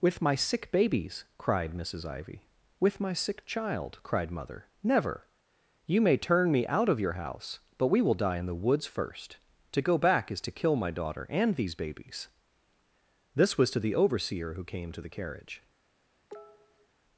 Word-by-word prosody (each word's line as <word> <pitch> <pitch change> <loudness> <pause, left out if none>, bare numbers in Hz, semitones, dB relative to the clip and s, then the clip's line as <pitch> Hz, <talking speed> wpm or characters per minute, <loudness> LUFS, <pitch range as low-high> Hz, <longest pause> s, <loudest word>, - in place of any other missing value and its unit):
"With 175 0 +3
my 145 -4 +3
sick 175 - 0
babies!" 185 - +1
cried 85 -3 -1
Missus 85 -1 -7
Ivy. 75 -1 -11 0.3
"With 195 +2 +3
my 195 -2 -2
sick 205 +4 -3
child!" 220 -3 -4
cried 85 -1 -2
mother. 85 -6 -10 0.2
"Never! - - +1 0.6
You 195 +7 +3
may 205 - +6
turn 175 0 +4
me 125 -5 +3
out 220 +3 +2
of 165 - +3
your 95 - 0
house, 80 -6 -8 0.2
but 130 - +3
we 225 - +5
will 230 - +4
die 95 -5 -1
in 90 - -5
the 90 - -4
woods 125 - +1
first! - - -7 0.4
To 140 - +2
go 170 +2 +3
back 180 +4 +4
is - - -4
to - - -8
kill 160 -3 +3
my 110 -10 -1
daughter 80 -2 -6
and 210 +6 +2
these 95 - -3
babies!" 75 -3 -8 1.1
This 190 +6 +5
was 130 -2 +6
to 125 - 0
the 110 -1 -1
overseer 90 - +1
who 90 - -8
came 85 -2 -9
to - - -10
the - - -12
carriage. - - -10
130 Hz, 180 wpm, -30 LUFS, -, 1.1 s, may